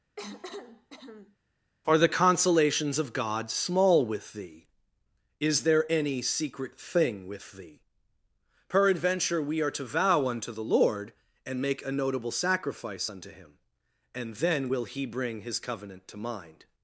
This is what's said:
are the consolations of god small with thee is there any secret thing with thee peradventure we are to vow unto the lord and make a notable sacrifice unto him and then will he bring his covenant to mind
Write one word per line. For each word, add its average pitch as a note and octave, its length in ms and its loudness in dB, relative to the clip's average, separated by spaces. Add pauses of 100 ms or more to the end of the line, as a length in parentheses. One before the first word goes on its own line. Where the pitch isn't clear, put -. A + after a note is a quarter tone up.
(1900)
are D#3 100 8
the D#3+ 100 8
consolations D#3+ 880 4
of C3+ 160 -2
god A2+ 340 -2
small F3+ 580 4
with G#2+ 260 -4
thee E2+ 340 -12 (760)
is D3+ 220 0
there D#3 280 4
any D3 320 0
secret - 580 -6
thing A2 480 0
with G2 240 -10
thee D3 300 -16 (880)
peradventure F3+ 720 2
we D#3 180 -2
are D3 120 0
to C#3+ 120 -8
vow D3+ 440 2
unto A#2+ 240 -4
the A2 120 -6
lord A#2 480 2 (340)
and C3 140 -6
make C#3 240 -2
a C3+ 80 -4
notable C3 400 -2
sacrifice C3+ 760 -4
unto F#2+ 220 -12
him D#2+ 280 -20 (560)
and A2+ 220 -8
then C#3 340 0
will B2 160 0
he C3+ 220 -6
bring A#2 340 -6
his G#2+ 180 -6
covenant G2 520 -8
to G#2 80 -14
mind G2 480 -8 (180)